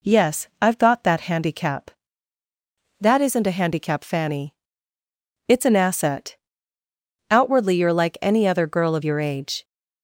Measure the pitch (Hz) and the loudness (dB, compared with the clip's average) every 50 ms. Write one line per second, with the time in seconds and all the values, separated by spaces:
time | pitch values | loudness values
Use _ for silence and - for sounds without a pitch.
0 | _ 196 220 220 180 151 156 - - _ _ _ 208 220 233 _ 233 226 240 - | _ 4 2 4 2 0 -2 -8 -12 _ _ _ 0 0 2 _ 2 2 2 2
1 | - 185 165 160 - - 175 165 156 160 151 - 175 151 139 - _ - _ _ | 0 0 0 0 -2 -4 -4 -2 -2 -4 -6 -4 -6 -6 -6 -6 _ -18 _ _
2 | _ _ _ _ _ _ _ _ _ _ _ _ _ _ _ _ _ _ _ _ | _ _ _ _ _ _ _ _ _ _ _ _ _ _ _ _ _ _ _ _
3 | 202 214 247 277 285 262 - 247 208 196 170 190 185 170 165 160 - - 151 143 | 2 2 2 4 2 0 0 0 -2 -2 -2 -2 -2 -2 -2 -4 -4 -4 -4 -4
4 | - - - 165 160 151 147 143 143 147 _ _ _ _ _ _ _ _ _ _ | -4 -6 -4 -4 -2 -4 -4 -6 -8 -10 _ _ _ _ _ _ _ _ _ _
5 | _ _ _ _ _ _ _ _ _ - 240 247 - 269 220 196 185 185 185 - | _ _ _ _ _ _ _ _ _ 0 0 2 4 2 2 4 2 0 -2 -2
6 | - 147 139 143 _ - - _ _ _ _ _ _ _ _ _ _ _ _ _ | -4 -4 -4 -6 _ -18 -20 _ _ _ _ _ _ _ _ _ _ _ _ _
7 | _ _ _ _ _ _ 208 240 262 247 269 262 214 190 180 175 175 170 170 170 | _ _ _ _ _ _ 2 2 4 4 2 0 2 2 0 2 2 2 2 0
8 | 170 165 - - - 196 208 226 208 190 180 180 165 156 - 175 165 165 160 156 | 0 -2 -4 -4 -2 0 2 2 2 0 0 0 -2 -2 0 -2 0 0 -2 -2
9 | 147 151 147 147 151 147 143 139 139 - - - _ _ _ _ _ _ _ _ | -2 -2 -2 -2 -4 -4 -6 -6 -8 -10 -10 -12 _ _ _ _ _ _ _ _